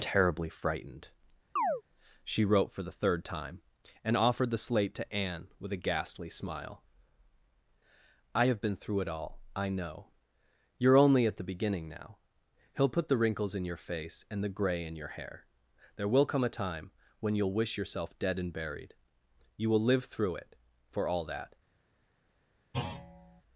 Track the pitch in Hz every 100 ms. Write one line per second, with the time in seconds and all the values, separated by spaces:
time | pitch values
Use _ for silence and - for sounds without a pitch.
0 | - 101 90 80 80 - 80 80 67 65
1 | - _ - _ _ - 831 523 _ _
2 | - _ - - 101 101 92 - 87 -
3 | 101 87 - 85 69 92 _ _ - -
4 | 110 113 117 120 123 117 - 117 101 -
5 | - 104 95 87 92 _ 98 95 90 80
6 | 76 - 85 - 85 78 - - _ _
7 | _ _ _ _ _ _ _ _ _ _
8 | _ _ _ 107 127 113 104 98 - 101
9 | 87 80 78 - - - 98 95 87 -
10 | - _ _ _ _ _ _ _ 127 135
11 | 143 135 113 - 92 92 107 95 80 78
12 | - - _ _ _ _ _ - 139 175
13 | - 123 113 107 101 95 90 87 - 85
14 | 80 - - 101 101 98 98 87 82 80
15 | 76 - 71 - _ _ _ _ - -
16 | 104 123 143 139 120 - 95 80 90 _
17 | _ _ 107 107 98 98 110 - 95 98
18 | 85 - 95 92 90 80 80 73 - -
19 | _ _ _ _ _ - 110 110 113 131
20 | - - 101 80 - - _ _ _ -
21 | 82 87 78 71 - _ _ _ _ _
22 | _ _ _ _ _ _ _ - - -
23 | - - - - _